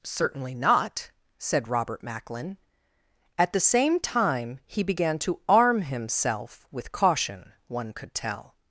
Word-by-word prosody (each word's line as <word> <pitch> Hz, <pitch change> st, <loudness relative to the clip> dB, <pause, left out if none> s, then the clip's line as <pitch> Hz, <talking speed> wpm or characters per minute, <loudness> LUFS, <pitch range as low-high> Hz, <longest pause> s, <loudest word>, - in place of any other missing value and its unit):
"Certainly 130 Hz, -1 st, -3 dB
not," 120 Hz, -, +2 dB, 0.3 s
said 115 Hz, -, -1 dB
Robert 120 Hz, -1 st, -3 dB
Macklin. 120 Hz, +10 st, -9 dB, 0.8 s
At 175 Hz, 0 st, +3 dB
the 195 Hz, -, +2 dB
same 270 Hz, -, +5 dB
time 130 Hz, -, -1 dB
he 210 Hz, -, -4 dB
began 175 Hz, -5 st, -1 dB
to 175 Hz, +3 st, -3 dB
arm 230 Hz, +1 st, +6 dB
himself 120 Hz, -6 st, -3 dB
with -, -, -10 dB
caution. -, -, +1 dB
One 120 Hz, -2 st, -7 dB
could -, -, -14 dB
tell. -, -, -6 dB
155 Hz, 130 wpm, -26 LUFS, 120-200 Hz, 0.8 s, arm